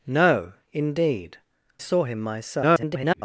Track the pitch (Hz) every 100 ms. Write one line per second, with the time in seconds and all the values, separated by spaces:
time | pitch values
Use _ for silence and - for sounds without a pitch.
0 | - 139 180 120 87 - _ 156 147 147
1 | 165 110 82 - _ _ _ _ - 180
2 | 131 113 110 110 - - 147 165 151 127
3 | 147 180